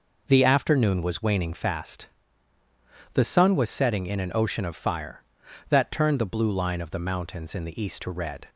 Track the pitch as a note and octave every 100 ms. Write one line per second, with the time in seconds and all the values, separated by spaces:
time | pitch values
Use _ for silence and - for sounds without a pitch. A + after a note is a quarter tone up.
0 | _ _ _ C3+ B2+ C#3 - C#3+ A2 F#2
1 | F2 E2+ A2 G2+ E2+ E2 G2 D#2+ - -
2 | - _ _ _ _ _ _ _ _ -
3 | - - A#2+ - F#3 F3+ A#2 - C3 G#2
4 | F2+ G2+ F#2 A2 A2+ - F#2 E2 A2+ E2
5 | D2+ - _ _ - - - C#3 - -
6 | D3+ C#3 G2 A2 A2+ F#2+ F2+ F2 E2+ F2
7 | F2+ F#2 F2 F2 D#2+ F#2+ E2 D#2+ G2+ -
8 | - E2+ D#2+ C#2+ -